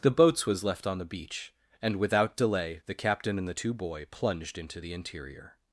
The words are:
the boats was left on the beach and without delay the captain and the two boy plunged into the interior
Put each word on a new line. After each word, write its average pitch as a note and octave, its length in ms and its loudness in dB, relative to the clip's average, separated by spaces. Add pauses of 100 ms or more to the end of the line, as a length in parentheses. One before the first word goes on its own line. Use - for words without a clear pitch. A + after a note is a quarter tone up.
the C#3 100 6
boats D#3+ 360 6
was F#2+ 160 0
left G2 240 -2
on F#2+ 100 -2
the F2+ 80 -4
beach - 480 -10 (300)
and A2 140 0
without G#2 400 4
delay F2+ 500 0
the F#2+ 80 -6
captain G#2 420 0
and F#2 120 -2
the F2 60 -6
two A#2 200 -2
boy E2 380 -6
plunged F2 480 -2
into E2 240 -10
the E2+ 120 -8
interior D#2 640 -12 (160)